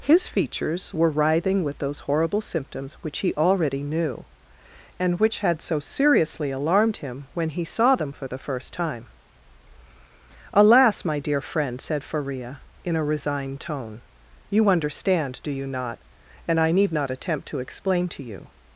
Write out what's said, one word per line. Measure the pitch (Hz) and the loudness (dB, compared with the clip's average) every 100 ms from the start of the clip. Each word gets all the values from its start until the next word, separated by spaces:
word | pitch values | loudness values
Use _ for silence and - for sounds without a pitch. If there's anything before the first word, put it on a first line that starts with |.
His | - 339 - | 6 4 4
features | - 139 - 143 175 - | -2 -2 -2 -2 -2 -4
were | 165 165 | 2 2
writhing | 147 151 165 190 196 | 4 4 4 2 2
with | 151 143 | 0 -2
those | 143 147 | -4 -4
horrible | - 151 165 208 | -2 0 2 0
symptoms | - 156 135 135 135 | -2 -4 -4 -8 -8
which | - 156 - | -8 -8 -2
he | 190 | -2
already | - 170 190 151 139 | 2 2 2 0 -2
knew, | 143 156 160 - - - _ - - - - - | -2 -2 -2 -4 -12 -20 _ -20 -20 -20 -20 -4
and | 180 175 | -2 2
which | 220 - | 0 2
had | 190 160 | 0 0
so | - 151 | -2 -4
seriously | - - 285 247 156 - 143 | -4 0 4 4 2 -2 -4
alarmed | 135 147 190 226 214 | -2 2 2 2 0
him | 139 127 139 | -8 -8 -8
when | 175 160 | -4 -2
he | 151 | -4
saw | 170 - 240 | -6 2 2
them | 269 143 | 2 0
for | - 135 | -4 -8
the | 131 | -6
first | - 127 - | -4 -6 -6
time. | - 165 120 120 - _ - - - - - - - - - - - - | -4 -4 -4 -12 -20 _ -20 -20 -20 -20 -20 -20 -20 -20 -20 -20 -20 0
"Alas, | 196 208 247 247 - | 6 8 8 6 2
my | 175 147 | -2 -2
dear | 139 143 | 0 -2
friend," | - 170 139 123 | -2 -2 -2 -4
said | - 151 | -4 -4
Faria | - 151 135 135 120 139 - - | -2 -4 -4 -6 -8 -12 -18 -10
in | 175 | -4
a | 165 | 0
resigned | 151 151 147 143 135 139 | 0 0 -2 -4 -4 -8
tone, | - 143 113 110 - - - - - | -6 -6 -6 -10 -16 -20 -20 -20 -2
"you | 208 208 | 2 4
understand, | 175 151 - - 180 139 127 | 4 0 -2 0 2 0 -4
do | 151 | -6
you | 139 135 | -4 -4
not, | 131 123 117 - - - - - | -4 -4 -8 -16 -20 -20 -12 0
and | 165 | 2
I | 160 | 4
need | 180 202 | 4 2
not | 156 139 | 0 -2
attempt | 131 - 156 - | -4 -4 -4 -4
to | 143 | -6
explain | 127 - 190 180 180 | -6 -4 0 0 0
to | - | -6
you?" | 123 98 - - _ | -10 -10 -12 -20 _